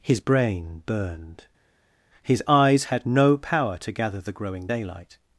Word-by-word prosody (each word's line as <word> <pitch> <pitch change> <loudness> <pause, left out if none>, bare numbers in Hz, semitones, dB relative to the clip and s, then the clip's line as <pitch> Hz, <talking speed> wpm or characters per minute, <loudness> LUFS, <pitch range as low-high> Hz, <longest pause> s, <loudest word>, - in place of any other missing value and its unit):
His 135 -6 +1
brain 95 -12 -1
burned: 85 -6 -7 0.8
his 130 - +1
eyes 140 -1 +6
had 125 -3 -4
no 140 +3 +5
power 140 - -2
to 110 - -8
gather 110 -3 -5
the 100 +1 -11
growing 95 -3 -9
daylight. 90 -5 -8
110 Hz, 145 wpm, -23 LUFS, 90-135 Hz, 0.8 s, eyes